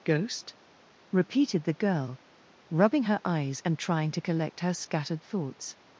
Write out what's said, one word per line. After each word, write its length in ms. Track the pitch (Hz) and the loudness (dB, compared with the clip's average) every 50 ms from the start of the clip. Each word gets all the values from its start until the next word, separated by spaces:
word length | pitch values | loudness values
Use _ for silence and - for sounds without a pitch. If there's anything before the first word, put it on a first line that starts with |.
| _ | _
"Ghost?" 520 | - 160 151 196 247 - - - - - - - - - _ - - - _ - - | 2 2 2 0 -2 -6 -10 -12 -16 -20 -20 -20 -20 -20 _ -20 -20 -20 _ -10 0
repeated 520 | - 185 175 - - 262 285 - - 160 147 | 2 2 2 2 2 2 2 2 2 -2 0
the 120 | 170 156 | -2 -2
girl, 440 | - 214 202 185 151 135 120 127 - - - - - - - - - - - | 0 0 0 0 0 -2 -4 -8 -14 -16 -20 -20 -20 -20 -20 -20 -20 -10 -2
rubbing 360 | 165 156 196 220 302 302 | 4 4 4 6 6 2
her 180 | 233 202 214 - - | 2 2 0 0 0
eyes 360 | 185 175 156 143 135 135 - - | -2 0 0 0 -2 -4 -4 -2
and 120 | 175 160 | -2 -2
trying 360 | - - - 170 156 156 156 | -2 0 0 0 0 0 0
to 80 | - 170 | -2 -4
collect 400 | - - 170 160 156 - _ - | -2 -2 -2 0 -2 -4 _ -4
her 160 | 175 180 175 | -4 -4 -4
scattered 480 | - - - - 156 147 - 170 156 | -4 -6 -4 -4 -4 -4 -4 -8 -8
thoughts. 540 | - - - 196 151 131 - - - - - _ _ - - | -8 -6 -6 -4 -4 -6 -8 -10 -14 -16 -16 _ _ -20 -20